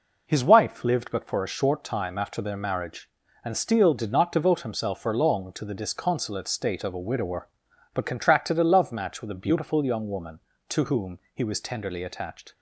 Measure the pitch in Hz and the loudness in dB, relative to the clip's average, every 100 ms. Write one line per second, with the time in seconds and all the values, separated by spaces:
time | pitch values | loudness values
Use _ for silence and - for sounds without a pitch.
0 | _ _ _ 147 127 220 120 - 117 123 | _ _ _ 0 8 8 8 -2 0 0
1 | - 113 - 101 95 - 135 147 - 110 | 0 -6 -2 -4 -4 0 0 0 -4 -4
2 | 92 95 101 - 104 101 101 92 87 - | -4 -4 -4 -4 -6 -4 -4 -4 -4 -10
3 | - _ _ _ 117 113 - 226 185 123 | -20 _ _ _ -8 -6 2 6 6 4
4 | 107 123 175 165 170 175 113 98 110 92 | 0 0 2 2 2 2 -2 -4 -4 -2
5 | 113 110 156 104 92 - 104 101 107 - | -2 0 2 0 -4 -10 -8 -6 -6 -4
6 | 180 165 - 98 92 - 123 92 101 90 | -2 -2 -4 -6 -6 -2 -2 -2 -4 -4
7 | 92 127 90 87 - _ _ _ _ - | -4 -2 -2 -4 -8 _ _ _ _ -6
8 | - 123 - 151 - 160 165 185 160 110 | -4 0 4 4 2 2 6 4 4 -4
9 | 90 - 107 92 - 165 - 156 135 113 | -6 -6 -10 -4 0 0 2 0 0 -2
10 | 107 98 82 80 _ _ _ - 127 135 | -4 -6 -8 -16 _ _ _ -2 0 0
11 | 92 90 _ - 113 104 - 120 98 90 | -2 -12 _ -4 -4 -4 -6 -6 -6 -6
12 | 90 - 87 - - _ | -8 -8 -10 -10 -20 _